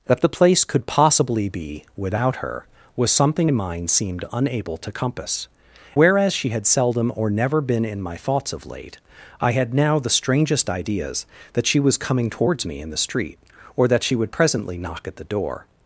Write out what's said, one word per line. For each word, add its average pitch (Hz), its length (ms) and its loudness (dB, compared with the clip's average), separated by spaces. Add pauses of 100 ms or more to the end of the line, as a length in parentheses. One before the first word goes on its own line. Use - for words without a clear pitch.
That 123 140 4
the 165 80 4
place 180 340 4
could - 240 -2
possibly 123 600 2
be, 78 380 -8 (100)
without 107 420 -2
her, 62 280 -8 (300)
was 120 160 0
something 151 400 4
mind 87 400 -2
seemed 90 420 -4
unable 120 460 -4
to - 120 -10
compass; - 580 -6 (480)
whereas 190 380 4
she - 140 -4
had 110 180 -4
seldom 120 480 2
or 110 160 -2
never 131 300 0
been 120 240 0
in 104 180 -6
my 85 140 -8
thoughts - 360 -4
of 73 140 -10
late, 64 320 -14 (420)
I 120 120 2
had 120 200 0
now 151 280 2
the 117 100 -4
strangest 143 580 0
ideas 90 580 -4 (260)
that - 160 0
she - 100 2
was 139 180 4
coming 123 320 0
towards - 380 0
me 73 140 -8
in 78 100 -10
the 76 60 -8
street, - 420 -4 (380)
or 127 100 6
that 120 160 4
she - 140 0
would 110 160 -2
presently 104 460 0
knock 85 280 -8
at 92 100 -12
the - 80 -14
door. 90 440 -4 (180)